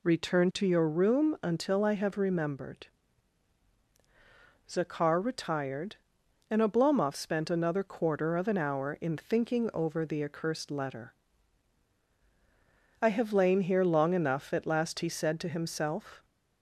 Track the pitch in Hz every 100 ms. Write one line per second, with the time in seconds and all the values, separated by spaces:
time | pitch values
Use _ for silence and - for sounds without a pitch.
0 | 175 165 - 180 180 - 196 175 160 156
1 | 196 262 311 302 180 165 - 196 214 208
2 | 202 202 190 180 151 135 131 - - _
3 | _ _ _ _ _ _ _ _ _ _
4 | _ _ - - - _ _ 180 170 -
5 | 165 170 226 - - 156 135 135 196 -
6 | _ _ _ _ _ 220 220 226 277 269
7 | 143 - - 160 160 170 170 185 196 -
8 | 165 147 156 170 196 196 147 139 135 156
9 | 170 151 - 226 233 240 226 - 160 165
10 | 156 151 147 - 160 160 - 143 135 127
11 | 117 _ _ _ _ _ _ _ _ _
12 | _ _ _ _ _ _ _ _ _ _
13 | 226 202 214 202 185 190 180 185 185 156
14 | 160 180 147 135 - 165 - 156 165 -
15 | 170 - 156 160 170 165 165 - 151 175
16 | - - _ _ _ _